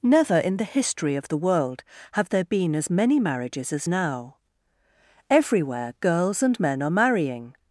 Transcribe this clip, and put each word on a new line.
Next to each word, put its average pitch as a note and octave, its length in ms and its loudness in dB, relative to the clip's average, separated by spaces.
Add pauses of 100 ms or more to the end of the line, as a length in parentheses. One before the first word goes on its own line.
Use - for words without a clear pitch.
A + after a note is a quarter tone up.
Never B3+ 360 4
in F#3+ 180 0
the G#3+ 80 -2
history E3 500 -2
of C#3 120 -6
the D#3 100 -2
world D3+ 460 0 (300)
have G#3 160 -2
there F#3 160 0
been F3+ 300 0
as D3+ 140 -4
many A#3 300 2
marriages C3 520 -4
as D3 160 -4
now. D3 520 -4 (920)
Everywhere C#3 720 2
girls F3+ 420 0
and B3+ 180 2
men C#3 240 0
are D3+ 100 0
marrying. D#3 640 0 (140)